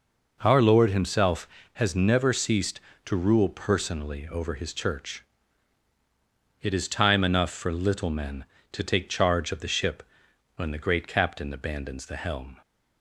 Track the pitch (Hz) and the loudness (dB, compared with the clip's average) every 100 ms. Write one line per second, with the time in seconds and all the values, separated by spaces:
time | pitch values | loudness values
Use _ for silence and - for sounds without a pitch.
0 | _ _ _ _ 107 135 110 110 113 98 | _ _ _ _ 4 6 8 8 6 2
1 | 90 - 95 85 - - - - 110 87 | 0 2 2 0 -8 -20 -20 -4 -2 2
2 | 98 123 131 120 - 107 90 - - _ | 4 4 2 0 0 0 -2 -8 -20 _
3 | - 95 92 113 95 - - 95 - 82 | -4 0 4 4 2 -2 0 0 0 -6
4 | 73 71 78 85 82 73 80 - 98 71 | -6 -8 -8 -6 -6 -6 -8 -4 -4 -4
5 | - - _ _ _ _ _ _ _ _ | -10 -16 _ _ _ _ _ _ _ _
6 | _ _ _ _ _ _ 107 92 - - | _ _ _ _ _ _ -2 -2 -2 2
7 | 104 101 92 92 85 - 90 85 95 95 | 4 4 4 2 0 -4 -4 -2 -2 0
8 | 87 76 73 69 - _ _ - - 98 | -2 -4 -6 -8 -14 _ _ -10 -2 -2
9 | - - 92 87 80 80 - - 90 - | -2 2 2 2 -2 -8 -4 -2 -2 -4
10 | - _ _ _ _ - 82 76 95 85 | -20 _ _ _ _ -8 -6 -4 -2 -2
11 | - - 87 - 73 71 80 73 69 67 | 0 0 0 -2 -10 -8 -8 -6 -8 -10
12 | - 73 87 71 65 65 _ _ _ _ | -10 -8 -6 -8 -10 -18 _ _ _ _